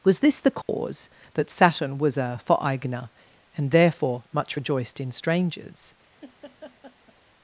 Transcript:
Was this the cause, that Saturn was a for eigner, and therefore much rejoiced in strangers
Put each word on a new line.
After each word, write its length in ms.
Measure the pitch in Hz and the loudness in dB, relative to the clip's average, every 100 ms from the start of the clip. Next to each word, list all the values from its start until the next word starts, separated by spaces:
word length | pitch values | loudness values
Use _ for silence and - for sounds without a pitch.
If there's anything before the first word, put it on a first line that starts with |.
Was 140 | 190 185 | 4 4
this 220 | 294 - | 2 4
the 100 | 269 | 0
cause, 640 | - - - - - - _ - | 0 -6 -4 -6 -8 -12 _ -8
that 160 | - 147 | -6 -4
Saturn 480 | - 180 - 139 135 | 4 4 4 -6 -2
was 180 | 147 139 | -2 -2
a 220 | 123 123 | -4 -6
for 140 | - 165 | 0 2
eigner, 540 | 143 135 127 123 123 _ _ _ _ | 2 -4 -6 -8 -10 _ _ _ _
and 140 | - 139 | -6 2
therefore 540 | 165 170 - 135 120 _ | 6 6 4 -4 -4 _
much 260 | 147 - | -6 -4
rejoiced 460 | 147 131 135 120 - | -8 -4 -4 -4 -8
in 100 | 131 | -8
strangers 840 | - - 170 180 - 107 - - _ _ _ 269 _ 285 _ 294 _ 285 _ _ _ _ _ | -6 -2 0 0 -4 -16 -16 -16 _ _ _ -20 _ -20 _ -20 _ -20 _ _ _ _ _